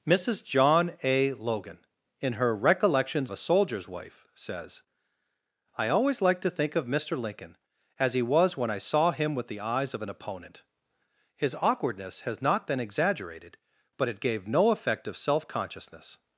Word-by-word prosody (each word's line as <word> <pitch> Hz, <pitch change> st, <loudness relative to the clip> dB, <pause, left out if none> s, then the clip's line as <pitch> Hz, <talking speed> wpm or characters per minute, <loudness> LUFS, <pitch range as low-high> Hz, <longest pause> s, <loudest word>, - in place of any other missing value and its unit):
Missus 180 Hz, +6 st, +2 dB
John 155 Hz, +6 st, +4 dB
A. 135 Hz, +1 st, +3 dB
Logan, 110 Hz, -4 st, -6 dB, 0.4 s
in 130 Hz, -3 st, -1 dB
her 120 Hz, 0 st, +1 dB
"Recollections 140 Hz, -, +3 dB
a -, -, -7 dB
Soldier's 190 Hz, +3 st, +1 dB
Wife," -, -, -13 dB
says: -, -, -10 dB, 1.0 s
"I -, -, 0 dB
always 275 Hz, -4 st, +2 dB
like 185 Hz, -1 st, +3 dB
to 185 Hz, -, 0 dB
think 150 Hz, -3 st, -2 dB
of 165 Hz, -7 st, 0 dB
Mister 150 Hz, +4 st, -1 dB
Lincoln 110 Hz, -5 st, -8 dB, 0.4 s
as 130 Hz, -2 st, +2 dB
he 130 Hz, -, +2 dB
was 160 Hz, +9 st, +4 dB
when 120 Hz, -4 st, -2 dB
I 105 Hz, -, -2 dB
saw 155 Hz, -, +3 dB
him 150 Hz, -2 st, -1 dB
with 125 Hz, -3 st, -4 dB
the 105 Hz, -, -9 dB
eyes 120 Hz, +5 st, -2 dB
of 110 Hz, -, -6 dB
an 105 Hz, -, -7 dB
opponent. 100 Hz, -, -11 dB, 0.7 s
His -, -, -1 dB
awkwardness -, -, -1 dB
has -, -, -6 dB
not -, -, +1 dB
been 135 Hz, -, -1 dB
exaggerated, 120 Hz, -, -3 dB, 0.4 s
but 135 Hz, -, +1 dB
it 115 Hz, -4 st, -5 dB
gave 110 Hz, -6 st, -2 dB
no 180 Hz, -, +4 dB
effect 220 Hz, -, -1 dB
of -, -, -7 dB
self -, -, 0 dB
consciousness. -, -, -8 dB
135 Hz, 170 wpm, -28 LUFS, 120-175 Hz, 1.0 s, John